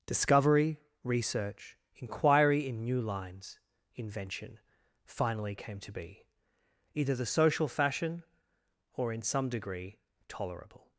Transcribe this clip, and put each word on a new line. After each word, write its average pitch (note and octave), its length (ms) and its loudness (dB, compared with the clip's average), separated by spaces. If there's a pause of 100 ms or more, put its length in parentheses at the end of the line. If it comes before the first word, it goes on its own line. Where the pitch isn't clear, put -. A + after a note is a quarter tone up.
Discovery, D3 720 4 (240)
research, A#2 720 -2 (180)
inquiry D3 720 4
in A2+ 160 -6
new B2+ 180 0
lines, F#2+ 580 -6 (340)
invention, G#2 640 -8 (460)
finally A2 500 -4
came G2+ 240 -10
to G#2 120 -14
be F2+ 340 -12 (680)
either C#3 220 0
the A#2+ 100 -2
social D#3 420 2
fashion, D#3+ 560 -2 (720)
or A#2+ 200 -2
in A2+ 80 -6
some C3+ 260 -2
degree G2 520 -6 (280)
tolerable. - 600 -10 (100)